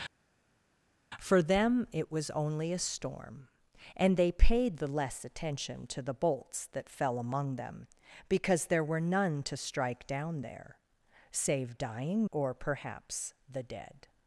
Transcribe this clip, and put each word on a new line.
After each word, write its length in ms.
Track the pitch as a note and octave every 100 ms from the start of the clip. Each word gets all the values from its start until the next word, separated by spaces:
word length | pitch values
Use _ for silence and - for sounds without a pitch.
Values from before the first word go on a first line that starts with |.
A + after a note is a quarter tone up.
| - _ _ _ _ _ _ _ _ _ _ -
For 220 | - F#3+
them 460 | E3 F#3+ A3+ B3 G#3+
it 200 | D#3+ D3+
was 180 | D#3 D3
only 400 | - D3+ D3+ E3
a 60 | F3+
storm, 720 | - - C3 - - B2 C3 _ _ - - -
and 200 | F#3+ F3+
they 160 | F3+
paid 460 | - - A#3+ B3 D#3
the 100 | D3
less 360 | D3 C3+ -
attention 640 | B2 - D#3+ C#3+ - B2+ B2
to 140 | -
the 120 | C3
bolts 540 | B2+ E3+ C3 - - -
that 180 | C3+ -
fell 280 | - C#3 B2
among 380 | A#2+ C3+ C#3+ B2
them 320 | A#2 G#2 - _ - - -
because 380 | F#3+ - F3 -
there 180 | E3+
were 160 | D#3 D#3+
none 420 | E3 F#3+ G3 D3
to 120 | C#3 C#3
strike 520 | - - B2 A#2+ -
down 340 | C#3 D#3+ D#3+
there 380 | A#2 - - - _ _ _ - -
save 460 | - - C#3 B2 A#2
dying 480 | B2 A2 C#3+ G#3 G#3+
or 240 | D3+ C#3
perhaps 800 | B2 - C#3 C3 - - - - _ -
the 140 | C3+
dead. 440 | A#2 G#2+ - - - _